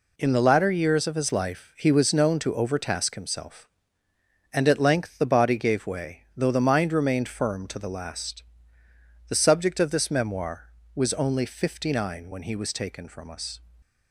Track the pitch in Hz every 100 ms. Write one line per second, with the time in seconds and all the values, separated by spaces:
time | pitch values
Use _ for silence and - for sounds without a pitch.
0 | _ _ 139 123 127 143 196 180 160 156
1 | 160 156 143 107 92 87 - - 156 143
2 | 139 156 151 160 - 117 117 143 - 90
3 | - - 85 - 78 - _ _ _ _
4 | _ _ _ _ _ 143 135 143 143 165
5 | - - 135 123 120 120 117 107 - 90
6 | 82 90 _ - 127 123 127 143 170 160
7 | 139 127 120 - 120 95 95 101 101 92
8 | 87 - - - - _ _ _ _ _
9 | _ - - - - 156 180 - 160 156
10 | - 139 110 95 85 85 - - - -
11 | 127 - 135 131 123 - 175 - 160 127
12 | 101 85 85 92 92 107 104 - 98 -
13 | 85 - 82 82 - - - _ _ _
14 | _